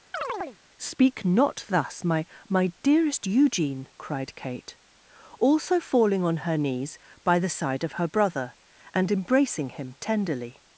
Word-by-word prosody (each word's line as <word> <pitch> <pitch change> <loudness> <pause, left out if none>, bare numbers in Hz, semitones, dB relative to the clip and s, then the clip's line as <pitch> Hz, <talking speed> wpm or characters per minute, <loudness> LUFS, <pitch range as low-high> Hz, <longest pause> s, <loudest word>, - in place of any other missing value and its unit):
"Speak 260 -4 +2
not 225 +11 +3
thus, 180 -1 -1
my 160 -2 +1 0.2
my 185 -2 +2
dearest 295 -4 +3
Eugene!" 170 - +2
cried 135 -3 -7
Kate, 125 -2 -10 0.6
also 310 +7 +4
falling 210 - +2
on 165 -1 -1
her 165 -2 0
knees 135 0 -3 0.3
by 175 -1 +4
the 190 0 -1
side 135 -2 -2
of 165 - -4
her 170 -2 -2
brother, 150 - 0 0.4
and 185 +2 +1
embracing 205 - +2
him 130 -1 -11
tenderly. 155 - -3
180 Hz, 135 wpm, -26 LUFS, 145-220 Hz, 0.6 s, also